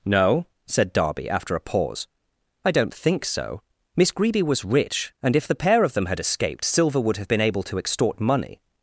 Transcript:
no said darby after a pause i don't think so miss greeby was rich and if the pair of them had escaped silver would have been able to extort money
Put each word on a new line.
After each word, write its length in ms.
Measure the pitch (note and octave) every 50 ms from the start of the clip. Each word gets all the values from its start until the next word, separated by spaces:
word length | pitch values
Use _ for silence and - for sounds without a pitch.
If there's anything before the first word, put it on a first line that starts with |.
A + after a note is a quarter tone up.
| _
no 420 | G2+ G2+ G2 F#2 F#2 A#2+ E3 F3 _ _ _ _
said 280 | - - - G#2+ F2+ _
darby 360 | G2+ E2 D2+ D2+ - C2+ A1+
after 260 | F#2 F#2 - - F#2
a 60 | D#2
pause 460 | _ - - G2+ E2 B1 G#1+ - - _ _ _ _ _ _ _ _ _ _ _ _
i 60 | F#3+
don't 240 | D#3+ D3+ A#2 F2+ -
think 300 | - - D#3 F#3+ - -
so 380 | - - - B1 G#1+ B1+ - _ _ _ _ _ _ _
miss 160 | E3+ F3+ -
greeby 300 | - - G3+ A#3 G#3+ G#3+
was 220 | F3+ D3+ C#3 - -
rich 480 | F#2 A#2 C#3+ G2+ - - - - - _ _
and 120 | - B2+ A#2+
if 140 | D3+ - -
the 80 | D#3
pair 260 | _ D3 F#3 A3 A#3
of 120 | G#3 C#3 -
them 120 | G2+ F#2+
had 140 | F2 F#2 E2+
escaped 440 | E2 - - - A2+ E2 C2+ - -
silver 360 | - - E3 E3 D#3 C3 C#3
would 160 | A2+ A2 G#2
have 120 | G2 G2+ -
been 120 | A#2 G#2+
able 240 | G#2+ A2+ G2 G2+ F#2+
to 140 | - - F#2
extort 420 | - - - - B2+ G#2 - -
money 400 | G#2+ A#2 C#3 C3 - - - _ _ _ _ _